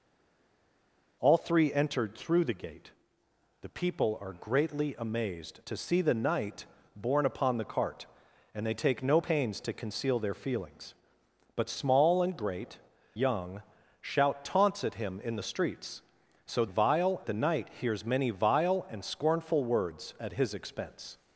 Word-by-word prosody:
All -, -, +8 dB
three 165 Hz, -3 st, +3 dB
entered 140 Hz, -7 st, 0 dB
through 170 Hz, +6 st, +2 dB
the 120 Hz, -, 0 dB
gate; 90 Hz, -, -13 dB, 0.7 s
the -, -, -11 dB
people 175 Hz, -11 st, -1 dB
are 95 Hz, -1 st, -8 dB
greatly 145 Hz, -, 0 dB
amazed 110 Hz, -8 st, -5 dB
to -, -, -5 dB
see 175 Hz, +1 st, +1 dB
the 160 Hz, -, +3 dB
knight 110 Hz, -2 st, -2 dB, 0.3 s
borne 130 Hz, +8 st, +1 dB
upon 130 Hz, -2 st, +1 dB
the 110 Hz, -, -3 dB
cart, -, -, -3 dB, 0.5 s
and 105 Hz, +1 st, -4 dB
they 110 Hz, -, 0 dB
take 115 Hz, +2 st, 0 dB
no 145 Hz, +5 st, +5 dB
pains 150 Hz, -, +1 dB
to -, -, -4 dB
conceal 120 Hz, +3 st, -1 dB
their 105 Hz, -3 st, -2 dB
feelings, 105 Hz, -, -6 dB, 0.6 s
but -, -, -2 dB
small 150 Hz, +7 st, +5 dB
and 180 Hz, 0 st, -1 dB
great 100 Hz, -, -6 dB, 0.3 s
young 105 Hz, -6 st, -1 dB, 0.4 s
shout 140 Hz, 0 st, +2 dB
taunts 200 Hz, +4 st, +3 dB
at -, -, -2 dB
him 100 Hz, -4 st, -5 dB
in 115 Hz, -1 st, -3 dB
the 105 Hz, -, -5 dB
streets, -, -, -3 dB, 0.5 s
so 115 Hz, -, +1 dB
vile 150 Hz, -, +2 dB
the -, -, -2 dB
knight 150 Hz, +8 st, 0 dB
hears 110 Hz, -4 st, -2 dB
many 130 Hz, +1 st, +1 dB
vile 155 Hz, -, +3 dB
and 105 Hz, -4 st, -10 dB
scornful 160 Hz, +1 st, +1 dB
words 90 Hz, -10 st, -2 dB
at -, -, -7 dB
his -, -, 0 dB
expense. -, -, -9 dB
125 Hz, 150 wpm, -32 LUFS, 105-155 Hz, 0.7 s, All